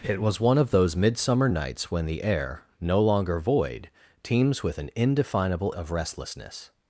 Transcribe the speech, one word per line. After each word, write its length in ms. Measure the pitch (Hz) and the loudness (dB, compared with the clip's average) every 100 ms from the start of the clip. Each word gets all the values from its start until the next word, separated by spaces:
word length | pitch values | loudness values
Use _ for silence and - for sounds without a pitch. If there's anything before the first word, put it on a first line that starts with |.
It 160 | 131 95 | -2 0
was 200 | 107 98 | 0 2
one 180 | 117 135 | 4 4
of 140 | 135 | 4
those 240 | 98 90 | 4 4
midsummer 520 | 82 107 117 - 123 135 | 4 2 2 0 2 2
nights 440 | 82 67 - - | 0 -4 -8 -4
when 160 | 87 80 | -2 -2
the 160 | 80 | -2
air, 400 | 107 87 65 - _ _ | 0 0 -2 -8 _ _
no 200 | 85 95 | 0 2
longer 400 | 107 101 92 85 | 4 2 0 -2
void, 520 | 82 139 69 58 - _ - _ | 0 0 0 -6 -14 _ -20 _
teems 400 | - 120 131 135 | -2 2 2 0
with 160 | 90 80 | -4 -4
an 100 | 76 | -8
indefinable 800 | - 123 143 - 101 92 87 98 | 0 2 2 0 0 0 0 -2
of 200 | - 78 | -4 -4
restlessness. 800 | 85 80 - 65 - 50 - - _ | -4 -4 -8 -12 -12 -14 -16 -20 _